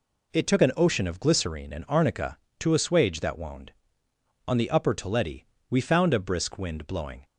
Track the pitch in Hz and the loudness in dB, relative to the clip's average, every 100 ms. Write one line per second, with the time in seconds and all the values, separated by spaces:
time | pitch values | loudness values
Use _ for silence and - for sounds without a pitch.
0 | _ _ _ 165 165 196 143 - 170 - | _ _ _ -2 2 4 4 6 2 2
1 | 90 85 147 165 87 78 71 73 - 151 | -2 0 2 2 0 -6 -10 -10 -2 2
2 | 147 - 69 - _ _ 165 160 - 170 | 2 0 -6 -8 _ _ 0 0 4 4
3 | 110 80 82 76 78 67 65 _ _ _ | 4 0 -4 -4 -10 -12 -18 _ _ _
4 | _ _ _ _ - 123 117 156 151 107 | _ _ _ _ -2 0 2 0 0 -4
5 | 90 117 85 67 _ _ _ 127 - 165 | -2 -2 -2 -6 _ _ _ -4 2 2
6 | 180 117 92 87 - - 90 78 78 92 | 2 0 0 -4 -4 -6 -6 -6 -6 -6
7 | 73 64 _ | -6 -12 _